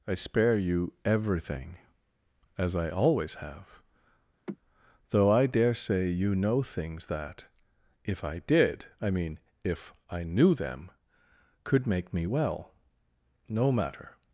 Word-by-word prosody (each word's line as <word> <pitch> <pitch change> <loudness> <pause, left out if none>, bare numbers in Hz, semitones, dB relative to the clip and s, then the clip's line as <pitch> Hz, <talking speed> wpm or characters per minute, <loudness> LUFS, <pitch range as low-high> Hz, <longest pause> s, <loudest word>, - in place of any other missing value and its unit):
I 95 - -1
spare 110 +4 +3
you 90 -3 -1
everything, 95 -10 -1 0.8
as 90 -1 -1
I 85 -2 -1
always - - +2
have; - - -15 1.3
though 100 0 +6
I 125 +5 +6
dare 120 -2 +3
say 95 -5 +1
you 95 +3 0
know 110 +8 +2
things 80 -7 -7
that, 75 -1 -8 0.6
if - - -5
I - - -6
did - - +3
(I 105 - -1
mean 85 -4 -3 0.2
if - - -5 0.2
I 85 -1 -6
knew 145 - +6
them) 70 - -7 0.7
could 135 -3 +2
make 90 -3 -2
me 85 -3 -2
well, 140 - -2 0.8
no 120 +5 +2
matter! 120 -6 -3
95 Hz, 130 wpm, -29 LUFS, 85-115 Hz, 1.3 s, though